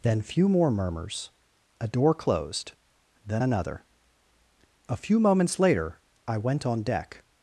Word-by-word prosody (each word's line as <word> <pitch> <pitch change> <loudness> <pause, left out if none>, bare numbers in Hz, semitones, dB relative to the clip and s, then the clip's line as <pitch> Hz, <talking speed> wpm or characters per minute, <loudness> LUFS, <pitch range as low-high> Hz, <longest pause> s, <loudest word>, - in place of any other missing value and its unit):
Then 110 -2 +1
few 170 - +2
more 175 -6 +4
murmurs, 90 -6 -4 0.5
a 115 - -4
door 130 +8 +4
closed, - - -3 0.5
then 110 +3 -2
another. 125 -8 -1 1.1
A - - -3
few 215 +2 +2
moments 190 -6 +4
later 140 - +3 0.3
I 115 - -2
went 130 +7 -2
on 115 -3 -1
deck. - - -5
125 Hz, 135 wpm, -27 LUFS, 110-170 Hz, 1.1 s, more